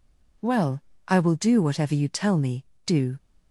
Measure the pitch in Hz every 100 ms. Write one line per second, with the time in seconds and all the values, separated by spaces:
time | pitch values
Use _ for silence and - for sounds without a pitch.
0 | _ _ _ _ 220 247 151 135 - -
1 | - 185 170 160 220 240 156 143 147 147
2 | 143 - 208 175 135 123 - _ - 160
3 | 127 135 _ _ _